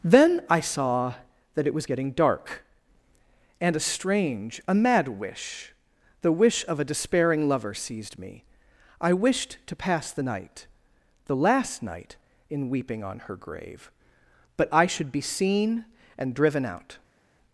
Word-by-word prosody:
Then 305 - +8
I 170 -1 +5
saw 125 -6 -1 0.4
that 150 -1 -1
it - - +1
was 155 - -3
getting 135 0 -3
dark, - - +1 1.0
and 175 -1 +2
a 155 - -2
strange, 145 - -1
a 185 - +1
mad 225 - +4
wish, 105 -6 -9 0.5
the 170 - +4
wish 220 +8 +4
of 165 -2 -2
a 150 - 0
despairing 155 +1 +2
lover 115 -8 -1
seized 110 -3 -9
me. 95 +1 -16 0.6
I 170 +1 +3
wished 250 +8 +1
to - - -10
pass 175 -5 -2
the 145 - -5
night, 130 -3 -7 0.6
the 140 - -1
last 240 - +2
night - - -12 0.3
in 140 -4 -5
weeping 125 -5 -5
on 95 -1 -10
her - - -12
grave. - - -15 0.7
But - - +2
I 165 +2 +7
should 170 -5 -3
be 145 - -3
seen 205 - 0 0.3
and 130 -2 -5
driven 145 -1 +2
out. 90 -7 -11
155 Hz, 150 wpm, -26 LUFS, 130-185 Hz, 1.0 s, Then